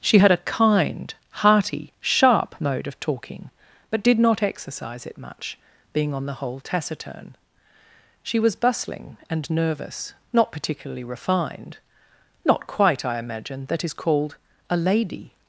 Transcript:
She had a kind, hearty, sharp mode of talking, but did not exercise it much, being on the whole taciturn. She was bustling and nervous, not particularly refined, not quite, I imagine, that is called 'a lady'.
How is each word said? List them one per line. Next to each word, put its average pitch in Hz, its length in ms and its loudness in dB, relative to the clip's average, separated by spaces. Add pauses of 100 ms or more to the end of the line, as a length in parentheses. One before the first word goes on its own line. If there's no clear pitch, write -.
She - 160 4
had 196 160 8
a 175 60 4
kind, 160 760 0 (160)
hearty, - 720 2
sharp - 580 4
mode 139 280 -2
of 143 120 -10
talking, - 520 -6 (400)
but 214 120 0
did 240 160 6
not 226 240 4
exercise 127 640 -6
it - 120 -12
much, - 400 -12 (340)
being 151 220 0
on 135 120 -4
the 143 80 -6
whole 131 260 -6
taciturn. - 760 -8 (840)
She - 180 -2
was 220 160 2
bustling - 640 -2 (100)
and 160 220 -4
nervous, 160 640 -4 (180)
not 233 200 2
particularly 135 520 -8
refined, 143 760 -4 (680)
not - 220 2
quite, 185 380 2
I 120 140 -2
imagine, 120 480 -8
that 160 180 -2
is 160 80 -6
called 151 440 -2 (340)
'a 175 60 2
lady'. 180 560 -2 (160)